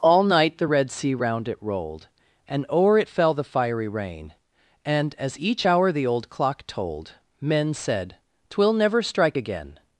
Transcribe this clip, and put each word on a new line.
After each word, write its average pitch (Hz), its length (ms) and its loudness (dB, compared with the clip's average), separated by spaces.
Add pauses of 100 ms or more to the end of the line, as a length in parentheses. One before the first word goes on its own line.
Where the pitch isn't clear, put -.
All 170 200 6
night 165 340 2
the 170 100 -2
red 139 240 2
sea 135 240 -4
round 117 360 -2
it 101 120 -8
rolled, 85 460 -6 (400)
And 139 220 -4
o'er 190 280 4
it 208 120 0
fell 160 240 2
the 143 100 -4
fiery 117 460 -2
rain: 87 440 -8 (520)
And, 147 320 -2
as 135 200 -6
each 208 300 -2
hour 180 260 4
the 143 140 -2
old 120 240 -2
clock 139 380 -4
told, 87 460 -8 (260)
Men 151 340 0
said, 95 400 -4 (340)
"'Twill 208 260 2
never 214 280 2
strike 160 360 0
again!" 87 440 -6 (200)